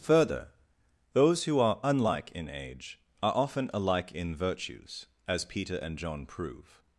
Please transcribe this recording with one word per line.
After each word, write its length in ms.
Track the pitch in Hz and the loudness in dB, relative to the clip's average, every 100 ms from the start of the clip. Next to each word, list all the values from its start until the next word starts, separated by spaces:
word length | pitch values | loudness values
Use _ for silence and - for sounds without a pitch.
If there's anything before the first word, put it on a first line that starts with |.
Further, 460 | - 160 127 65 - _ _ _ _ _ _ | 6 6 6 0 -8 _ _ _ _ _ _
those 300 | 127 147 170 | 6 6 4
who 160 | - 143 | 2 4
are 200 | 113 101 | 4 2
unlike 480 | 139 139 107 78 - | 0 2 2 0 -6
in 180 | 87 76 | -10 -10
age 520 | 71 67 65 - - _ _ | -10 -12 -14 -16 -18 _ _
are 120 | 104 | 0
often 360 | 113 139 139 131 | 0 0 -2 -2
alike 400 | 104 95 90 87 | -2 2 0 -2
in 200 | 80 87 | -6 -6
virtues, 760 | 76 92 - - - - - - _ - | -2 -2 -2 -8 -12 -16 -18 -18 _ -4
as 160 | 90 | -4
Peter 320 | - 101 92 90 | -4 -6 -4 -4
and 220 | 82 76 | -6 -6
John 280 | 82 73 67 | -6 -8 -10
prove. 560 | - 80 - - _ _ | -8 -10 -10 -20 _ _